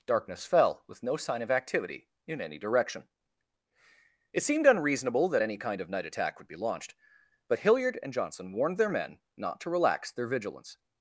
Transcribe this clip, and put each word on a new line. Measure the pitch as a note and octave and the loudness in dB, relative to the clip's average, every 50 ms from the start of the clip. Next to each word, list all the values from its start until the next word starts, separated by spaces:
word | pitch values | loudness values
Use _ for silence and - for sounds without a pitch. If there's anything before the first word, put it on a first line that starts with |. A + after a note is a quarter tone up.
| _ | _
Darkness | - A#2+ G#2+ - - F2+ - - | 2 2 2 2 -2 -12 -12 -4
fell | - F3+ E3+ C3 F#2 D2 - _ | 4 6 6 6 6 4 -2 _
with | - - - - | -20 -14 -8 -4
no | B2 D3 | -4 -4
sign | D#3 - - B2+ A#2 | -2 -2 -4 -4 -4
of | A#2 G#2+ | 0 0
activity | C3 B2+ - - - E3 G2+ E2 C#2+ - _ _ _ _ _ | 0 0 0 0 -2 -2 -2 -4 -10 -12 _ _ _ _ _
in | - D#3+ C3+ | -10 -8 -6
any | F2+ D#2 D2+ D2+ | -6 -8 -8 -8
direction. | G2+ G#2+ A#2 B2 A2+ - - E2+ - _ _ _ _ _ _ _ _ _ _ _ _ _ _ _ _ - _ _ _ _ _ _ _ _ - | -4 2 2 2 2 2 -4 -12 -14 _ _ _ _ _ _ _ _ _ _ _ _ _ _ _ _ -20 _ _ _ _ _ _ _ _ -4
It | F3 - | -2 0
seemed | - D4 D#4 D4+ | 0 0 6 6
unreasonable | C#4 A#3+ F#3 D3 D3 C#3 B2 B2+ B2+ A#2 B2+ E3+ F#3+ | 6 6 6 2 0 0 0 -2 0 2 2 2 4
that | D#3 A2+ | 2 0
any | G#2+ A2 G#2 | 0 0 -4
kind | G2+ - A#2 G#2 F#2+ | -4 -4 -4 -4 -4
of | F2+ E2 | -4 -4
night | F#2+ F#2+ E2 | -4 -4 -4
attack | D#2+ - - F2 D#2 - - | -6 -4 -2 -4 -4 -4 -8
would | D2+ _ | -18 _
be | D2+ | -10
launched, | E2 G#2 A2+ F#2 D#2 - - - _ _ _ _ _ _ _ _ _ _ _ | -4 -4 -4 -4 -4 -8 -16 -18 _ _ _ _ _ _ _ _ _ _ _
but | A#2 - | -2 2
Hilliard | - G3 A3+ C4 B3+ B3+ - - | 6 4 4 6 4 -2 -4 -4
and | - - | -10 -4
Johnson | A2+ B2 G2 D#2+ - - F#2 F#2 | -2 -2 -2 -2 -6 -12 -12 -8
warned | F#2+ G#2+ C3+ E3 F#3 | -2 0 0 0 2
their | G3 A3 G#3 | 0 0 0
men | E3+ G#2+ D#2+ C2 D2 _ _ _ _ | 0 -2 -2 -4 -10 _ _ _ _
not | - G2 F2+ - - | -6 -6 -6 -6 -6
to | - F3 | -8 -4
relax | E3+ F3 E3+ A#2 D#2 - - - | 0 4 4 4 2 0 -4 -10
their | _ - B2 | _ -6 -4
vigilance. | A#2 C3 B2 G2+ G2 C2+ C2 - - - _ _ _ _ _ | -2 -2 -4 -4 -6 -10 -10 -18 -20 -20 _ _ _ _ _